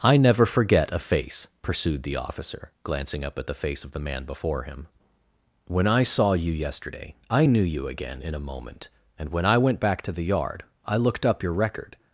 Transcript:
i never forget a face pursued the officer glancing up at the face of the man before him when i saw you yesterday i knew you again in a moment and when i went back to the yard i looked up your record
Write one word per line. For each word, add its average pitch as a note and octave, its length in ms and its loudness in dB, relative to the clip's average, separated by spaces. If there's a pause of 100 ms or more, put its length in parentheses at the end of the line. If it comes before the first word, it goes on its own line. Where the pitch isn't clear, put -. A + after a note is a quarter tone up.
i C#3+ 140 8
never A#2 300 8
forget G2 440 2
a - 60 -4
face - 500 -2 (140)
pursued D#2+ 420 -2
the C#2 120 -6
officer - 560 -8 (120)
glancing D2 400 -4
up C#2 140 -6
at C2 80 -6
the C#2+ 80 -6
face C#2+ 300 -4
of C#2 80 -14
the D2+ 80 -8
man C#2 260 -6
before C2+ 380 -4
him C#2 240 -12 (800)
when F2+ 200 0
i A#2 180 4
saw G#2 300 2
you E2+ 180 0
yesterday - 640 -8 (140)
i C#3 160 4
knew A#2+ 180 6
you D2+ 240 0
again C2 360 -10
in D#2+ 120 -6
a D2+ 60 -6
moment C2+ 480 -12 (300)
and D2+ 100 -6
when E2+ 160 -2
i A2 140 4
went B2+ 200 2
back G#2 240 0
to F#2+ 100 -6
the E2+ 120 -4
yard F2 400 -2 (220)
i G#2 100 -2
looked A#2+ 300 0
up A2+ 160 2
your F2 100 -2
record G#2 440 -4 (180)